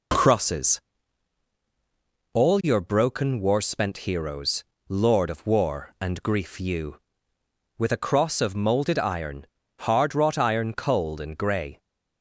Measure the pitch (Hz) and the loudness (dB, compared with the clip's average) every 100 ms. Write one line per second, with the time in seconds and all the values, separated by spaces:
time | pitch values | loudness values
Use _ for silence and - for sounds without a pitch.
0 | _ - 139 113 - 78 64 - _ _ | _ 4 4 4 2 0 0 -2 _ _
1 | _ _ _ _ _ _ _ _ _ _ | _ _ _ _ _ _ _ _ _ _
2 | _ _ _ 113 143 202 170 110 87 104 | _ _ _ 2 4 4 2 0 2 2
3 | 127 - 139 127 95 104 - - 101 - | 2 0 -2 0 2 2 0 0 -2 -4
4 | - 87 78 71 71 - - _ _ 98 | -4 -4 -4 -6 -4 -4 -6 _ _ 0
5 | 113 107 85 80 - 110 82 71 - _ | 4 4 0 -4 0 2 0 -4 -12 _
6 | 92 87 - 107 87 - 92 85 76 - | -4 -4 -2 -2 -2 -6 -4 -4 -6 -12
7 | _ _ _ _ _ _ _ - 113 117 | _ _ _ _ _ _ _ -4 -2 -2
8 | - 139 156 - 110 98 104 123 147 151 | 0 0 2 0 0 0 0 0 0 -2
9 | 104 87 78 69 - _ _ _ - 117 | -2 -4 -6 -10 -16 _ _ _ 0 0
10 | 147 143 151 151 120 110 113 - - 117 | 2 0 0 0 0 0 -2 -4 0 0
11 | 80 78 76 78 101 98 73 - _ _ | 0 -6 -8 -4 -2 -2 -4 -12 _ _
12 | _ _ | _ _